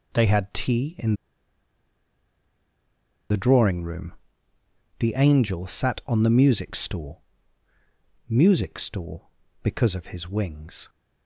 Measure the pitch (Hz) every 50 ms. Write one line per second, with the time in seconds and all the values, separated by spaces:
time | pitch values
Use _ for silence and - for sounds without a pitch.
0 | _ _ - 117 117 98 104 104 95 - - - - - 120 117 131 156 175 -
1 | - 113 107 - _ _ _ _ _ _ _ _ _ _ _ _ _ _ _ _
2 | _ _ _ _ _ _ _ _ _ _ _ _ _ _ _ _ _ _ _ _
3 | _ _ _ _ _ _ 104 95 98 123 135 127 113 98 92 87 85 85 82 82
4 | 80 85 - - _ _ _ _ _ _ _ _ _ _ _ _ _ _ _ _
5 | 117 117 - - 139 147 147 139 117 101 95 85 92 92 - - - 127 - -
6 | _ - 120 110 110 113 117 123 139 143 120 - - - - - - - - 87
7 | 76 71 73 _ _ _ _ _ _ _ _ _ _ _ _ _ _ _ _ _
8 | _ _ _ _ _ - 113 120 160 202 196 135 98 - _ - - - - 95
9 | 85 87 82 85 _ _ _ _ _ _ _ _ - 110 - - 127 107 92 92
10 | - - - 87 - 90 98 107 104 87 78 76 78 80 - - - - _ _
11 | _ _ _ _ _